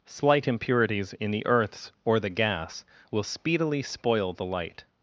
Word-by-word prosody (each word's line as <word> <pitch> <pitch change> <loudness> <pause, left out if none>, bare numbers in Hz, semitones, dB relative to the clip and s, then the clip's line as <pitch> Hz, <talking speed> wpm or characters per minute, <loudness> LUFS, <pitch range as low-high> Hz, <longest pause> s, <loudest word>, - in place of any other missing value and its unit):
Slight 145 -1 +3
impurities 115 -5 +1
in 105 -1 -2
the 105 +1 -2
earths 115 -4 +1
or 110 -1 +4
the 105 -2 -3
gas 95 -4 -1 0.3
will 105 -1 -1
speedily 155 +3 0
spoil 110 -7 0
the 90 - -7
light. 90 -3 -6
110 Hz, 155 wpm, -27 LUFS, 100-125 Hz, 0.3 s, or